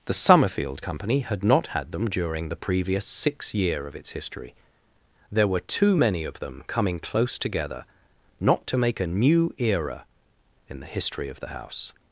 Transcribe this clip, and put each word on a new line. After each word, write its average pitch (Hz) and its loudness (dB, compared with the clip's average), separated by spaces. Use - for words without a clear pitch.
The 123 0
Summerfield 95 4
company 98 -2
had 101 -4
not 123 4
had 73 -4
them 95 -2
during 82 -2
the 80 -4
previous 92 -2
six - -2
year 85 0
of 71 -12
its - -10
history. - -10
There 107 4
were 92 2
too 202 2
many 101 2
of 71 -8
them 67 -10
coming 92 0
close - -2
together 73 -4
not 120 2
to - 0
make 120 0
a 90 0
new 139 2
era 80 -2
in 69 -10
the 67 -12
history - -4
of 67 -12
the - -10
house. 64 -10